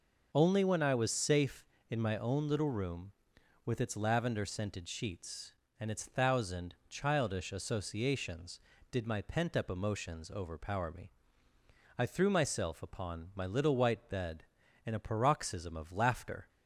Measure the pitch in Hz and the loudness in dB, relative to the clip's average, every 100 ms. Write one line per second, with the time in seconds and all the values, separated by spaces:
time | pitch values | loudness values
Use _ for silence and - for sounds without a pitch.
0 | _ _ _ 139 170 196 190 175 143 127 | _ _ _ 6 6 6 4 4 4 4
1 | 110 - - 147 139 - _ _ _ 113 | 2 0 4 4 4 -2 _ _ _ 0
2 | 110 107 117 143 151 147 151 113 92 85 | 0 0 0 0 0 0 0 0 -2 -4
3 | 98 _ _ - _ _ - 117 120 104 | -10 _ _ -20 _ _ -4 -2 -2 0
4 | 107 117 123 107 101 - 104 95 85 - | 2 4 2 -2 -4 -4 -4 -6 -10 -6
5 | 110 85 - - - _ _ _ 110 107 | -6 -6 -12 -12 -14 _ _ _ -6 -6
6 | - - 131 131 98 90 90 - _ - | -6 0 2 2 0 -4 -6 -12 _ -6
7 | 143 147 113 95 - 98 - 110 - 104 | 0 0 0 -2 -4 -8 -2 -4 -2 -2
8 | 127 135 - 85 87 - - - - 127 | 0 0 -4 -8 -12 -16 -18 -20 -4 -4
9 | 113 104 - - 170 131 - 90 104 101 | 0 -2 -2 -2 0 0 -2 -2 0 0
10 | - 82 78 98 87 80 - 101 82 85 | -4 -10 -8 -8 -6 -8 -4 -2 -2 -6
11 | 101 _ _ _ _ _ _ - - - | -16 _ _ _ _ _ _ -20 -14 -4
12 | 123 - 196 190 139 - 87 80 95 - | -2 2 4 4 2 0 -2 -4 -12 -6
13 | 90 82 85 95 92 113 151 123 123 110 | -6 -6 -8 -6 -2 2 2 4 4 2
14 | - 98 87 80 - _ _ _ - 107 | -4 -4 -4 -6 -16 _ _ _ -6 -6
15 | - 110 127 151 - 90 82 80 78 90 | -2 2 4 4 -2 -6 -6 -8 -8 2
16 | 123 - - - - _ | 2 2 -8 -12 -12 _